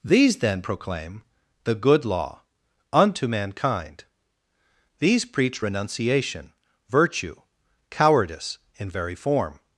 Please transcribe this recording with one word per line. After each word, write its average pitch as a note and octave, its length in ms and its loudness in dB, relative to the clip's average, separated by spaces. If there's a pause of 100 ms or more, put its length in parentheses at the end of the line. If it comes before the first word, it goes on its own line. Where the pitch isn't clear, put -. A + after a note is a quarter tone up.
These A#3 340 4
then G2 260 0
proclaim" F2+ 600 -8 (400)
The A#2 120 0
Good C3+ 300 4
Law" F2+ 360 -4 (520)
unto F3 340 4
mankind. G2+ 760 -4 (920)
These A3 280 2
preach - 380 -2
renunciation," G#2 920 -4 (360)
virtue", C3 520 -2 (500)
cowardice A2+ 680 2 (180)
in G2 140 -8
very F2 260 -6
form. G#2 420 -4 (200)